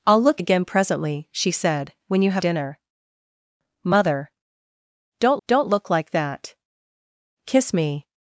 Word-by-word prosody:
"I'll 210 +1 +7
look 290 0 +3
again 180 0 +1
presently," 155 -6 -1
she 185 - 0
said, 155 -5 -1 0.2
"when 190 0 +2
you 195 - +3
have 190 -1 -2
dinner. 155 -6 -3 1.1
Mother! 165 -7 +1 0.9
don't 260 +4 +3
don't 265 +4 +3
look 205 -2 0
like 160 -3 0
that! 160 - -4 0.9
Kiss 265 -3 +2
me!" 150 -5 -2
180 Hz, 130 wpm, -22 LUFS, 150-205 Hz, 1.1 s, I'll